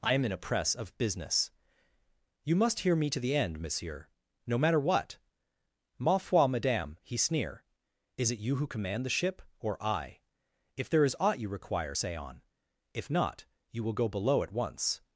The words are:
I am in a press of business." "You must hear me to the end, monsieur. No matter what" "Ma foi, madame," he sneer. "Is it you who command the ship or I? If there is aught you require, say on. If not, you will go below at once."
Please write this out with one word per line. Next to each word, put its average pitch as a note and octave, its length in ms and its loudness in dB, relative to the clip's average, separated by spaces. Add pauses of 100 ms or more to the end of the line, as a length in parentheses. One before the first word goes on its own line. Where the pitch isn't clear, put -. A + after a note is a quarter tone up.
I A#2+ 100 4
am C3+ 120 4
in G#2+ 60 0
a F#2 60 0
press G2 360 0
of - 240 -8
business." F#2 540 -2 (920)
"You D#3+ 120 2
must A3 240 2
hear F3+ 160 4
me D3+ 160 2
to C3+ 100 -4
the B2+ 160 0
end, F2 240 0
monsieur. D#2 480 -6 (380)
No A#2+ 120 0
matter D#3 220 4
what" D3+ 380 0 (800)
"Ma E3 200 2
foi, D#3+ 300 4
madame," A2+ 540 0
he A#2+ 160 -6
sneer. - 480 -2 (500)
"Is A#2+ 160 0
it A2 80 -6
you A#2+ 160 0
who C#3 100 -2
command G#2 380 -4
the C3 60 -4
ship - 320 -2 (160)
or G#2+ 260 -4
I? E2 380 -4 (560)
If B2+ 100 -4
there D#3 160 6
is C#3 160 2
aught F#3 200 2
you G#2 100 -4
require, E2+ 460 -4
say F2 220 -4
on. C2+ 280 -10 (500)
If - 160 -8
not, C#3 380 -2 (240)
you A2+ 120 -6
will A2 120 -2
go A#2 120 2
below G#2+ 360 2
at E2 100 -6
once." - 480 -4 (140)